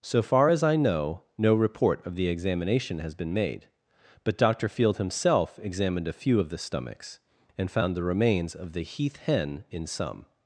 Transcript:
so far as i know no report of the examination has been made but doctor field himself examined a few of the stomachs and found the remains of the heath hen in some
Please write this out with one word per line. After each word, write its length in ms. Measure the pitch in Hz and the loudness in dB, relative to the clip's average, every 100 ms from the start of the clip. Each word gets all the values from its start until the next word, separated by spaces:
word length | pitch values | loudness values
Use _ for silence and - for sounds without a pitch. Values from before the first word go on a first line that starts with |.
so 200 | - 120 | 2 0
far 260 | 110 131 147 | 4 4 6
as 160 | 165 | 4
i 140 | 156 156 | 2 4
know 460 | 131 82 76 87 _ - | 2 2 -2 -6 _ 0
no 180 | 110 | 4
report 500 | 110 110 - 110 - | 4 2 2 2 2
of 100 | 95 | -4
the 140 | 87 90 | -2 -2
examination 680 | 87 95 90 87 123 - 85 | 0 -2 -2 0 -2 -2 -8
has 160 | 80 | -8
been 180 | 85 82 | -8 -4
made 340 | 98 92 52 _ _ _ _ _ _ | -2 -2 -6 _ _ _ _ _ _
but 140 | - 104 | -6 2
doctor 320 | 113 113 110 | 2 2 -4
field 280 | - 113 101 | 2 2 2
himself 640 | 95 - 175 135 95 - | -4 0 2 2 0 -6
examined 460 | 104 90 95 90 82 | -8 -2 -2 0 -4
a 60 | |
few 260 | - 135 113 | -4 2 2
of 140 | 78 | 2
the 80 | 82 | -6
stomachs 600 | - 76 62 - - - _ _ _ - | -6 -6 -6 -12 -18 -20 _ _ _ -6
and 140 | 95 | -2
found 260 | 110 92 87 | 0 -2 0
the 60 | |
remains 520 | 87 92 117 95 85 | -2 2 2 2 -2
of 180 | 80 90 | -8 -10
the 100 | 85 | -8
heath 340 | 82 - 143 - | -8 -4 -6 -4
hen 480 | - 135 73 71 - | -2 0 -2 -8 -10
in 160 | 87 80 | -8 -8
some 400 | - 76 50 - _ | -6 -6 -8 -18 _